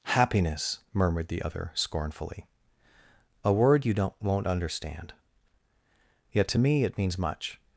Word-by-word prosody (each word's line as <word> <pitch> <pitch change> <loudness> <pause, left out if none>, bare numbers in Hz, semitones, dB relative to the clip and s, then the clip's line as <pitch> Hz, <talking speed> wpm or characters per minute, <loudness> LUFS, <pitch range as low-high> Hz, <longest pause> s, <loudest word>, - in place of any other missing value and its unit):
"Happiness!" 95 - +2
murmured 85 -4 +1
the - - -5
other, - - -7
scornfully. 75 -1 -4 1.0
"A 100 - +3
word 130 +7 +5
you 110 - +2
don't, 100 -2 -1
won't 100 -1 -1
understand. 90 -4 -4 1.2
Yet 100 -2 +2
to 115 - +2
me 140 +2 +4
it - - -2
means 95 -2 -1
much. 85 -4 -5
100 Hz, 130 wpm, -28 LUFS, 85-115 Hz, 1.2 s, word